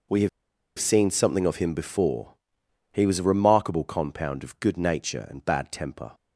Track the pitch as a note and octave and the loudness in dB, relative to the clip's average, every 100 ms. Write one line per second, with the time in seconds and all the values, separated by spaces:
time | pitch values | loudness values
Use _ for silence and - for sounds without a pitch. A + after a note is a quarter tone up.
0 | _ G2+ G2+ _ _ _ _ - - G#2+ | _ 0 0 _ _ _ _ -6 2 4
1 | G2 - G#2+ F2 F2+ - F2 D2+ - - | 4 2 2 2 0 0 -2 -4 -4 0
2 | E2+ A#1+ A1 _ _ _ _ _ _ - | 0 -2 -10 _ _ _ _ _ _ 0
3 | G2+ F#2 F2+ G2 G#2 G#2+ - E2 D2 - | 2 2 2 4 4 4 2 -4 -4 -4
4 | D2+ - D2+ C2+ - - G#2+ F2 F2 D#2+ | -4 -4 -6 -6 -12 -2 -2 0 -2 -2
5 | - A#1+ G1+ C#2 - C#2+ - - D2 - | -4 -10 -10 -8 -2 -2 -4 -8 -10 -10
6 | A1+ - _ | -16 -16 _